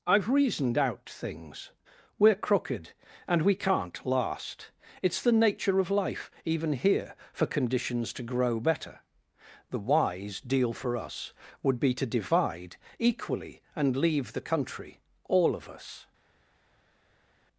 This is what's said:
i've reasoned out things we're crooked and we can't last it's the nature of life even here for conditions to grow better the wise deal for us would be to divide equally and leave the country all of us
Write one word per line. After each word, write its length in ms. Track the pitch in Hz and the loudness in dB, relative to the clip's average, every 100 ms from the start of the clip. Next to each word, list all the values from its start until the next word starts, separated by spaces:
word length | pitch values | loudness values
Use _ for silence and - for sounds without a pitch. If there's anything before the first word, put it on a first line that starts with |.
| - | 4
i've 220 | 208 185 | 2 4
reasoned 500 | 277 277 - 131 120 | 2 2 2 0 2
out 280 | 131 98 - | 0 -2 -12
things 640 | - 113 82 80 - - _ _ - _ _ | -8 -8 -8 -12 -14 -16 _ _ -20 _ _
we're 160 | 208 | 4
crooked 600 | 214 - 208 - 107 82 - - - - | 4 2 0 2 -6 -8 -20 -20 -18 0
and 160 | 175 | 2
we 100 | 165 | 4
can't 500 | 190 190 160 90 - | 2 2 0 -2 -8
last 680 | - 131 98 76 - - - _ - - | -2 0 0 -4 -8 -14 -20 _ -20 -4
it's 180 | 180 - | -2 0
the 100 | 240 | 2
nature 460 | 226 220 - - 190 | 4 4 2 0 2
of 140 | 175 | 2
life 400 | 202 170 98 - - | 0 0 -4 -10 -8
even 300 | - 165 156 | -2 -2 0
here 420 | 131 196 160 95 - - | 2 2 2 -2 -14 -20
for 140 | - | -2
conditions 640 | 156 147 123 120 - 120 113 | 0 2 2 0 0 -2 -4
to 100 | - | -6
grow 360 | 117 123 123 113 | -4 0 0 2
better 420 | 135 - - - _ _ _ _ - - _ | 0 -2 -6 -16 _ _ _ _ -20 -20 _
the 100 | 113 | -6
wise 640 | 101 151 117 90 101 101 | 0 2 0 -2 -8 -8
deal 320 | 123 135 120 | 0 2 2
for 240 | 120 127 120 | -2 -4 -4
us 360 | 78 - - _ - - | -6 -10 -14 _ -20 -2
would 180 | 139 120 | -2 2
be 140 | 135 | 0
to 140 | 127 123 | 0 -2
divide 680 | 113 95 170 135 82 90 - - - | -2 2 0 0 -4 -12 -16 -20 0
equally 640 | 226 - - 117 82 - _ | 0 0 -4 -4 -6 -14 _
and 200 | - 143 | -2 0
leave 380 | 127 165 151 131 | 2 0 0 -2
the 80 | - | -8
country 600 | - 160 127 - 92 - _ _ | -2 -2 -2 -6 -12 -18 _ _
all 300 | - 185 165 | 0 2 2
of 140 | 95 - | 0 -8
us 380 | - - - - _ _ _ _ _ _ _ _ _ _ _ _ _ _ | -16 -16 -18 -20 _ _ _ _ _ _ _ _ _ _ _ _ _ _